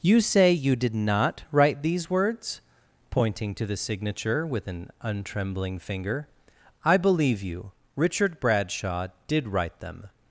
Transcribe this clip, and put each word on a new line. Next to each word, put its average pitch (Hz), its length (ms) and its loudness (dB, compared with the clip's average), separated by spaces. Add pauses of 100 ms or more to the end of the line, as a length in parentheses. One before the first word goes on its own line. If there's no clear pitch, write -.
"You 220 180 6
say 190 300 6
you 135 240 4
did 117 200 -2
not 107 560 0
write 143 320 4
these 165 260 -2
words?" 196 520 -2 (480)
pointing 110 460 0
to 113 100 -4
the 101 120 -4
signature, 110 680 -4
with 127 200 -4
an 87 220 -8 (120)
untrembling 95 800 -4
finger. 101 480 -6 (560)
"I 170 140 4
believe 156 460 2
you; 92 280 -8 (240)
Richard 147 440 -2
Bradshaw 95 680 -2 (200)
did 147 220 0
write 90 300 -2
them." 87 280 -14 (240)